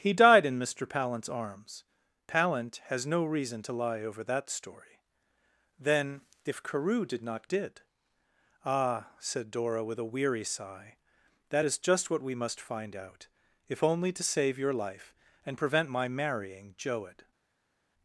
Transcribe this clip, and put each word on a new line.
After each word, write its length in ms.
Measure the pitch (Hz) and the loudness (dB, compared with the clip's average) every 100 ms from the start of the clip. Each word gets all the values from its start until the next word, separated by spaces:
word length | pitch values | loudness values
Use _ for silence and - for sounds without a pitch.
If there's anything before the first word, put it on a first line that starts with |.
He 120 | 202 | 2
died 340 | 190 233 226 147 | 10 12 12 8
in 100 | 127 | 0
Mister 300 | 123 - 127 | -2 -4 -4
Pallant's 420 | 143 123 117 110 | -2 0 -4 -4
arms. 540 | 127 107 101 104 - _ _ _ _ | -6 -6 -10 -16 -18 _ _ _ _
Pallant 560 | - 165 175 135 117 - | -2 2 2 0 -4 -10
has 200 | - 131 | -6 -4
no 180 | 135 170 | 0 0
reason 380 | 160 156 127 117 | 2 0 -2 -6
to 200 | 104 120 | -6 -2
lie 180 | 120 113 | -2 -2
over 240 | 110 104 | -6 -6
that 260 | 110 131 139 | -2 -2 -2
story." 500 | - - - - - _ _ _ _ _ _ _ _ | -10 -10 -18 -20 -20 _ _ _ _ _ _ _ _
"Then, 440 | 139 147 139 139 _ _ | 2 2 2 -8 _ _
if 200 | - - | -8 -6
Carew 420 | - 147 160 240 | -4 -2 0 0
did 160 | 190 117 | -2 -4
not 260 | 117 113 - | -4 -8 -2
did?" 340 | 190 170 - _ _ _ _ _ _ _ _ 139 | -4 -4 -12 _ _ _ _ _ _ _ _ -2
"Ah," 480 | 135 127 113 104 - | 0 2 -2 -8 -12
said 320 | - 135 110 | -6 -6 -4
Dora 340 | 120 117 113 110 | -2 0 -2 -2
with 140 | 113 | -4
a 120 | 113 | -4
weary 320 | 127 139 117 | 0 0 0
sigh, 540 | 101 - 98 95 101 _ _ _ _ _ _ | -4 -8 -10 -14 -18 _ _ _ _ _ _
"that 180 | 143 | 0
is 140 | 156 123 | 0 0
just 320 | - 180 - | 2 2 2
what 140 | 160 | -4
we 100 | 131 | -2
must 260 | 123 117 - | -4 -4 -6
find 360 | - 110 110 98 | -8 -8 -8 -12
out, 320 | 92 - - _ _ _ _ | -14 -18 -20 _ _ _ _
if 160 | 139 | 2
only 280 | 160 170 185 | 2 2 -2
to 100 | 185 | -2
save 340 | 180 165 139 127 | -2 2 0 0
your 160 | 139 | -2
life 400 | 127 101 98 - _ _ _ - | 0 -4 -8 -20 _ _ _ -10
and 100 | 135 | -4
prevent 320 | 147 151 156 | 2 2 2
my 200 | 127 127 | -2 -2
marrying 680 | 127 147 120 98 95 101 92 | -2 -2 -4 -6 -12 -18 -8
Joad." 500 | 147 117 92 - - _ _ _ _ _ _ _ | -4 -4 -4 -16 -20 _ _ _ _ _ _ _